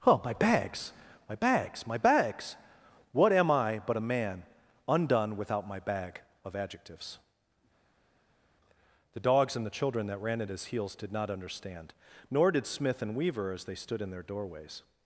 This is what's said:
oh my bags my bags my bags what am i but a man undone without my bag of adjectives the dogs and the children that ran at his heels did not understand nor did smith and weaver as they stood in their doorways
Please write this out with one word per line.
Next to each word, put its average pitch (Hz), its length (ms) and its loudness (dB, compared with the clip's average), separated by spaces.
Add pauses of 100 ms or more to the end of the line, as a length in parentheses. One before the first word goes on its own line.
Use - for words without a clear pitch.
oh 165 180 6
my 120 80 -4
bags 175 600 2 (360)
my 107 60 -6
bags 226 500 0
my 117 120 -4
bags 143 600 2 (540)
what 185 200 6
am 180 200 6
i 110 340 2
but 117 120 0
a 110 40 0
man 110 440 -2 (420)
undone 123 500 2
without 104 300 -2
my 98 120 -6
bag 92 420 -4 (220)
of 92 120 -10
adjectives - 640 -8 (1900)
the 113 80 -10
dogs 131 340 4
and 113 120 -4
the 101 40 -6
children 117 360 -2
that 101 160 -6
ran 113 180 -2
at 101 100 -4
his 95 180 -8
heels 104 280 -4
did 101 160 -10
not 104 200 -4
understand 90 640 -10 (380)
nor 165 220 4
did 143 140 0
smith 131 360 -2
and 107 140 -4
weaver 127 340 -2
as 92 140 -10
they 95 100 -8
stood 110 260 -6
in 95 100 -6
their 90 120 -10
doorways 87 600 -10 (240)